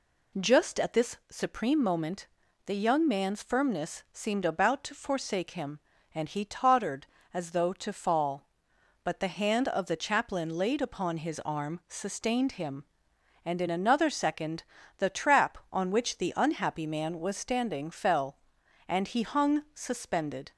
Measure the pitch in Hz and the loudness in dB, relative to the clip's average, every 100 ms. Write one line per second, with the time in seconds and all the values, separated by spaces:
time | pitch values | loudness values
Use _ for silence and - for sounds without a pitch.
0 | _ _ _ 196 185 269 - - 165 226 | _ _ _ -4 6 6 6 -2 2 2
1 | 247 - _ - 185 - 226 311 214 170 | 0 -4 _ -6 -6 -2 2 2 2 0
2 | 160 190 - _ _ _ - 202 220 285 | -2 -6 -12 _ _ _ -6 0 2 4
3 | 330 196 190 208 - 240 285 175 160 - | 4 2 0 -2 -2 0 2 0 -4 -8
4 | _ - - 202 180 160 202 277 - - | _ -8 -4 0 0 4 2 2 -6 -12
5 | - 269 - 196 170 185 143 151 _ _ | -4 -4 -2 -4 -4 -6 -8 -10 _ _
6 | _ 156 156 202 214 - 262 254 185 135 | _ -6 -4 -4 -6 2 4 4 2 -6
7 | - _ _ 180 170 175 175 190 214 190 | -10 _ _ -8 -2 0 0 -2 -8 -4
8 | 190 160 143 139 _ _ _ _ _ _ | 0 2 2 -4 _ _ _ _ _ _
9 | - 170 190 165 208 226 269 - 180 165 | -6 -4 -4 -2 0 2 2 -2 -2 -4
10 | - 214 - 185 160 165 202 277 262 - | 0 -2 0 -4 -2 0 0 0 -4 -2
11 | 180 165 165 151 - 151 147 170 _ - | -2 -2 -4 -6 -4 -4 -4 -8 _ -10
12 | 202 - 226 240 262 - 156 139 - _ | -8 -4 0 0 0 -2 -6 -8 -14 _
13 | _ _ _ _ - 175 175 170 202 285 | _ _ _ _ -6 -2 0 2 4 4
14 | 320 - 160 - 160 160 - - - _ | 4 2 -2 0 -6 -6 -10 -20 -20 _
15 | 294 - 302 277 143 - - 190 185 208 | -2 0 6 6 6 -2 -6 -2 2 0
16 | 240 - 180 - 262 311 165 156 156 156 | 0 -4 -2 2 2 2 -2 -2 -4 -2
17 | 156 175 175 196 - 247 233 147 156 - | -4 -2 -4 -6 -4 -2 -2 -4 -6 -2
18 | 202 160 135 - _ _ _ _ - 185 | 2 2 0 -8 _ _ _ _ -4 -2
19 | 196 240 202 285 285 294 - - - 247 | 0 -2 0 2 4 2 -2 -14 -6 -6
20 | - 180 151 131 139 | -2 -2 -2 -6 -10